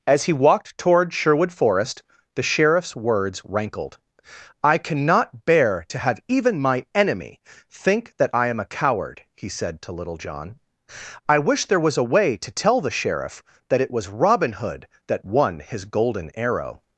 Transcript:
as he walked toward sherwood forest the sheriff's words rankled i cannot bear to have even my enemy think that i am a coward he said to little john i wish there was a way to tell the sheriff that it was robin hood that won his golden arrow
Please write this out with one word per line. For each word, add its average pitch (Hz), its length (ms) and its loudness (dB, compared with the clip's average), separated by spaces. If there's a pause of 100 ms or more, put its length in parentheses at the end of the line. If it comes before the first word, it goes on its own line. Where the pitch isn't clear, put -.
as 147 160 4
he 175 100 0
walked 147 460 2
toward 175 340 4
sherwood 160 400 2
forest 107 480 0 (340)
the 131 60 -2
sheriff's 160 540 0
words 107 500 -2
rankled 101 540 -6 (640)
i 151 160 4
cannot 151 680 0
bear 113 440 4
to 127 100 -10
have 123 300 -2
even 247 320 0
my 131 240 0 (100)
enemy 120 460 -2 (280)
think 220 480 -2
that 135 160 2
i 120 140 2
am 113 140 -4
a 98 40 -6
coward 101 580 -4 (120)
he 104 140 -12
said 87 320 -8
to 95 120 -12
little 85 240 -10
john 80 420 -12 (680)
i 151 120 4
wish 226 260 0
there 180 180 0
was 156 140 0
a 123 120 0
way 156 280 2
to - 140 -12
tell 240 280 0
the 139 160 -4
sheriff 71 480 -4 (240)
that 127 140 2
it 131 100 0
was 110 160 -4
robin 147 460 0
hood 92 340 -8 (200)
that - 180 -2
won 101 340 0
his 95 240 -10
golden 104 500 -2
arrow 92 480 -6 (160)